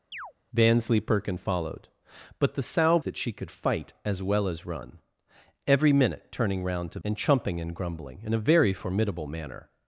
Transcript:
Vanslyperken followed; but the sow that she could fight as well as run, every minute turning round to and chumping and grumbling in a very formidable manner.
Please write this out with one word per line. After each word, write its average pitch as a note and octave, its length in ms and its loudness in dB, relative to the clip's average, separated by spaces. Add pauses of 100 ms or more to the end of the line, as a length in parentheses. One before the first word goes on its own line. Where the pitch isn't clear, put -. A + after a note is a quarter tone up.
(540)
Vanslyperken A2+ 840 2
followed; F2 500 -4 (520)
but - 160 0
the B2+ 60 -4
sow E3 420 2
that - 140 -4
she - 140 -4
could F#2+ 200 -10
fight F#2+ 420 -4 (100)
as F#2+ 180 -2
well G2+ 260 0
as E2+ 180 -4
run, D2 340 -8 (680)
every C#3+ 260 4
minute B2 380 0
turning G2 320 -2
round F2+ 280 -2
to - 140 -8
and G#2 120 -2
chumping G#2 440 0
and E2+ 140 -4
grumbling E2 480 -6
in A2+ 100 -2
a A2+ 60 2
very B2 340 4
formidable F#2 540 -2
manner. C#2+ 440 -10 (160)